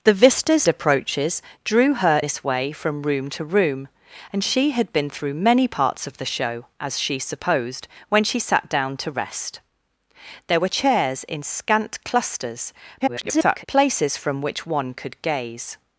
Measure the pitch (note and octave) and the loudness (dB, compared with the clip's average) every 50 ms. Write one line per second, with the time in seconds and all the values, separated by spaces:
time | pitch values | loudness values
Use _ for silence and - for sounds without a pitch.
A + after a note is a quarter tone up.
0 | _ A3 G#3 F#3+ A3+ C4 - - - - D#4+ D#4 - E3+ D#3 - - D#3 C#3 C3+ | _ 4 6 8 8 8 8 6 2 2 2 4 4 2 0 2 2 2 2 2
1 | - - - C#3+ C#3 E3+ - - - - - _ _ - G#3+ A#3 B3+ C#4+ C#4 A#3 | 2 -4 -2 -2 -2 -2 -4 -6 -12 -16 -20 _ _ 2 4 4 4 4 2 2
2 | F3+ E3+ D3+ D3+ D3 D3 - - - C#3 B2+ B2+ C3 C#3+ D3+ - - D#3+ D3 D3 | 4 4 4 4 2 -2 -6 -4 -4 -2 -2 -2 -2 -4 -6 -4 -4 -4 -4 -2
3 | C#3+ D3 C#3+ C#3 C3+ C#3+ - - D#3+ D3+ F3 G#3 F#3 D3+ C3+ C3+ C3+ - _ _ | -2 -2 -2 -2 -2 -6 -8 -8 -6 0 2 2 2 2 0 -4 -8 -14 _ _
4 | _ _ - - - - - G3+ F#3+ - - B3+ C4+ D4 C4 A#3+ A3 - - D#3 | _ _ -20 -20 -16 -6 -4 -4 -2 0 0 2 2 2 2 0 -2 2 0 0
5 | C#3+ C#3+ - - D3+ C#3+ C#3+ D3+ F#3 A3+ A#3+ B3+ C4 A#3+ - - C#3 - - - | 0 0 -6 -4 -6 -4 -2 2 2 4 4 4 2 0 0 0 0 0 0 -2
6 | - C#3+ B2+ - C3 - - - C3 A#2+ A#2 A#2+ B2 _ _ _ - C#3 - - | -10 -12 -10 -10 -8 -8 -4 -4 -4 -4 -4 -6 -12 _ _ _ -8 -6 -4 -4
7 | - - C#3+ C3+ - - - - - F3+ E3+ C#3 A#2 B2 B2+ - - _ - - | -4 -4 -4 -4 -4 -8 -8 -4 0 0 2 2 0 -4 -8 -12 -16 _ -20 -20
8 | - _ G3+ G#3+ G#3+ - - A#3+ - - F3+ C#3 - - - C#3+ C3+ C3+ C3+ C3+ | -4 _ 2 2 2 2 -2 -4 0 2 0 0 2 0 -2 0 0 -2 -6 -6
9 | - D#3+ C3+ B2+ G2+ - - - - - - - _ _ _ _ _ _ _ _ | -8 -6 -4 -4 -6 -6 -8 -10 -10 -10 -14 -16 _ _ _ _ _ _ _ _
10 | _ _ _ - - - - - _ - F3 E3 F3 F#3 - - - C#4 B3 G3 | _ _ _ -20 -20 -20 -20 -20 _ 0 2 2 2 0 -2 0 2 2 4 4
11 | D3+ C3 C3+ - - - - D3 C#3+ - - - - - G#3+ A3 G#3+ - - - | 2 0 -2 -6 -8 -10 -10 -10 -8 -8 -10 -10 0 0 0 0 0 -4 -10 -12
12 | _ - - A#3+ - - - - - A#2+ A2+ B2 - - _ - - - - _ | _ 0 0 0 0 -2 -8 -8 -8 -8 -8 -10 -12 -14 _ -20 -20 -20 -8 _
13 | - B3+ A#2+ - - - - D4+ - - - - - - - C#4 C#4+ C#4 - - | -2 -2 -2 -4 -6 -2 0 2 2 2 0 0 -6 0 2 4 4 4 2 0
14 | D#3 C#3+ - - - D3+ C#3 C#3 C#3 C#3+ - - - D#3+ D#3+ C#3+ C3 B2+ B2+ - | -2 -2 -2 -4 -4 -4 -4 -2 -4 -4 -6 -6 -6 -4 -2 -2 -2 -4 -8 -10
15 | - C3+ - _ - E3 D3+ C3+ A#2+ A#2 A2+ A#2 - - - _ _ _ _ | -12 -12 -12 _ -4 -4 -4 -4 -6 -8 -10 -12 -12 -14 -14 _ _ _ _